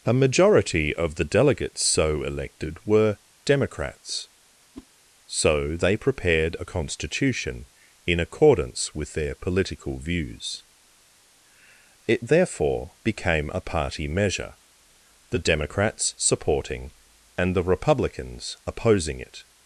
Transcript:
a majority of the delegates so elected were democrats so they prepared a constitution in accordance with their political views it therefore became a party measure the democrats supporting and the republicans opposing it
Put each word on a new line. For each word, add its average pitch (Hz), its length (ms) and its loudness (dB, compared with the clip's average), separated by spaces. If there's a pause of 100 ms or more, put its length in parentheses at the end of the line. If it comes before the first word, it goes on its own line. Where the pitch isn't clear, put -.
a 117 100 2
majority 131 800 4
of 80 200 -2
the 82 100 0
delegates 104 600 2
so 78 380 2
elected 71 640 -8
were 107 320 4 (260)
democrats - 840 -2 (960)
so 78 500 0
they 90 200 2
prepared 82 640 0
a 90 60 -10
constitution 80 1000 -4 (420)
in 85 140 2
accordance 85 760 2
with 76 200 -6
their 71 200 -4
political 90 640 -4
views 71 640 -6 (1400)
it 113 140 2
therefore 80 840 0
became 80 500 0
a 92 100 -4
party 73 480 -4
measure 90 460 -2 (720)
the 85 100 -2
democrats 82 760 -2
supporting 65 760 -2 (460)
and 90 180 2
the 90 80 2
republicans 87 960 -2 (100)
opposing 80 540 0
it - 260 -16 (220)